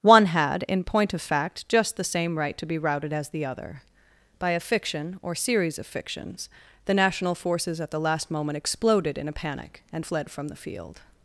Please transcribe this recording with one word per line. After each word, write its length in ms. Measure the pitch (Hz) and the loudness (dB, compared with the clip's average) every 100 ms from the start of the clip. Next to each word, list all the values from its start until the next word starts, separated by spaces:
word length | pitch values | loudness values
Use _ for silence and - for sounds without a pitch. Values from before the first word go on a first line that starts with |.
One 240 | 202 226 196 | 12 10 10
had, 360 | 165 147 165 - | 4 2 0 0
in 160 | 185 | -2
point 300 | 175 214 208 | 0 0 2
of 80 | 170 | -2
fact, 480 | - 147 143 - - | -2 -2 -2 -8 2
just 260 | 226 214 | 2 2
the 80 | - | -4
same 340 | 180 175 170 160 | -4 -2 -2 -2
right 200 | 147 - | -4 -4
to 80 | |
be 140 | 156 160 | -6 -2
routed 340 | 151 147 147 | 0 -2 -2
as 160 | 151 143 | -4 -4
the 160 | 156 | -6
other. 380 | 139 127 - 139 _ _ _ _ _ _ | -6 -6 -12 -14 _ _ _ _ _ _
By 120 | 180 | -2
a 80 | 170 | -2
fiction, 600 | - 220 - 156 160 185 | 0 -2 0 -6 -8 -8
or 140 | 175 | -8
series 420 | 165 - 233 165 - | -4 0 2 2 -4
of 80 | |
fictions, 640 | - - - - - - - - - _ | -8 -10 -8 -10 -10 -12 -14 -16 -20 _
the 100 | - | 0
national 400 | 196 190 - 180 | 4 4 2 -2
forces 440 | 175 180 175 - 160 | -2 -2 -2 -2 -4
at 120 | 156 | -4
the 80 | 156 | -2
last 320 | 156 156 - | 0 -2 -2
moment 260 | 156 147 147 | -4 -2 -4
exploded 600 | - - 226 214 156 - | -6 0 4 4 2 -4
in 80 | 147 | -6
a 60 | |
panic 500 | 151 160 139 - - _ | -6 -6 -8 -12 -20 _
and 100 | 160 | -10
fled 320 | 160 160 143 | -4 -4 -4
from 180 | - 147 | -10 -10
the 80 | - | -10
field.) 440 | - 92 82 - - _ | -10 -10 -12 -16 -20 _